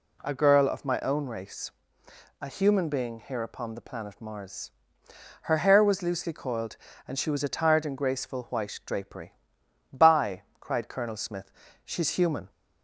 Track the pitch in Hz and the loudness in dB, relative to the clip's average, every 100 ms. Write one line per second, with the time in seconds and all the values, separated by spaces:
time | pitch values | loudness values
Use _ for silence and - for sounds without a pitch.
0 | _ _ - 139 147 143 139 - 139 127 | _ _ -8 2 6 8 6 0 -2 -2
1 | 131 147 139 107 95 - - _ _ _ | 0 -2 -4 -6 -8 -12 -14 _ _ _
2 | - - - _ 139 - 196 208 165 143 | -20 -20 -20 _ -12 2 4 4 2 -2
3 | 120 113 - 127 113 - 117 113 - 120 | -4 -8 -6 -4 -4 -6 -8 -8 -10 -8
4 | 104 - 110 107 98 - - _ _ _ | -8 -10 -10 -8 -10 -12 -14 _ _ _
5 | - - - - - 160 185 202 208 190 | -20 -20 -20 -14 -2 2 6 6 6 2
6 | 175 175 - 151 135 117 113 - - - | -2 -2 -4 -6 -4 -4 -4 -10 -20 -20
7 | - 135 156 143 139 - 160 156 151 135 | -8 -6 -2 -2 -2 0 2 2 0 -2
8 | 135 131 - 131 120 120 107 - - 104 | -2 -2 -6 -8 -4 -4 -4 -8 -6 -6
9 | - 95 85 _ _ _ _ _ _ 131 | -6 -12 -14 _ _ _ _ _ _ 6
10 | 160 160 113 92 _ _ - 131 113 - | 6 6 0 -4 _ _ -4 -4 -4 -6
11 | 117 110 - 98 - _ - _ - - | -6 -6 -8 -10 -12 _ -20 _ -10 -4
12 | 160 - 175 131 98 _ _ _ | -4 0 0 0 -6 _ _ _